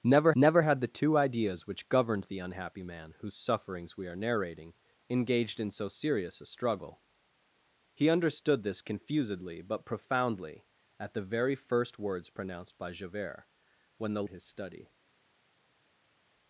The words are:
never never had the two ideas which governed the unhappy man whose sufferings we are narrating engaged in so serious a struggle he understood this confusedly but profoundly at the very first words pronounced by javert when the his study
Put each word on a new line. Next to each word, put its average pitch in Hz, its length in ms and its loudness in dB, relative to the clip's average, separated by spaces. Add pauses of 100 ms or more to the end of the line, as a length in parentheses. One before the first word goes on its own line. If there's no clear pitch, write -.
never 147 320 8
never 156 280 8
had 147 180 4
the 123 80 0
two 151 300 2
ideas 117 480 0
which - 220 -10
governed 113 400 2
the 98 100 -8
unhappy 90 460 -8
man 82 340 -12
whose 104 180 -10
sufferings 92 600 -4
we 95 100 -8
are 87 80 -8
narrating 90 600 -2 (340)
engaged 120 500 0
in 107 140 -2
so 101 160 -6
serious 101 520 -2
a - 60 -14
struggle 95 540 -4 (920)
he 143 140 4
understood 156 540 2
this 98 180 -4
confusedly 101 800 -4
but 98 240 -4
profoundly 110 840 -2 (340)
at - 140 -10
the 110 80 -2
very 117 340 0
first 120 420 0
words 95 320 -4
pronounced 90 480 -10
by 90 140 -8
javert 90 560 -10 (500)
when 107 160 -2
the 104 140 0
his 92 160 -14
study 87 460 -12 (1600)